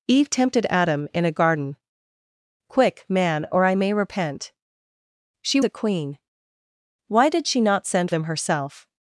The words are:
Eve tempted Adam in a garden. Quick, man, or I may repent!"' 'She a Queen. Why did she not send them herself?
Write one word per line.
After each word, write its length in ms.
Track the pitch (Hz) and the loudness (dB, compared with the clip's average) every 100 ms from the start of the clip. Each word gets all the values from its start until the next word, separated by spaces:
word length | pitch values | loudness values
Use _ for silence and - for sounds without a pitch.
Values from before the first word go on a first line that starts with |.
| - | 4
Eve 220 | 262 294 | 2 2
tempted 360 | - 254 247 208 | 0 2 0 0
Adam 380 | 185 175 147 147 | 0 0 0 -2
in 120 | 170 | -2
a 60 | 170 | -2
garden. 440 | 156 165 156 139 143 _ _ _ _ _ _ _ _ _ | 0 0 0 -4 -10 _ _ _ _ _ _ _ _ _
Quick, 380 | - 240 - - | 2 2 0 -2
man, 380 | 185 175 151 156 | 0 0 -2 -2
or 140 | 185 | 0
I 100 | 185 | 2
may 180 | 190 196 | 2 0
repent!"' 580 | 208 202 - 160 139 - _ _ _ _ _ _ _ _ _ | -2 -4 -4 -6 -8 -16 _ _ _ _ _ _ _ _ _
'She 180 | - 269 | -2 0
a 80 | 233 | 0
Queen. 480 | - 220 185 143 143 _ _ _ _ _ _ _ _ _ | -2 -4 -2 -6 -10 _ _ _ _ _ _ _ _ _
Why 240 | 214 294 | 2 2
did 160 | 339 294 | 0 -2
she 140 | 254 | 0
not 260 | 214 196 - | 2 0 0
send 240 | 185 175 | -2 0
them 140 | 165 | -2
herself? 640 | 160 156 - 156 139 - _ _ | -4 -6 -2 -4 -4 -12 _ _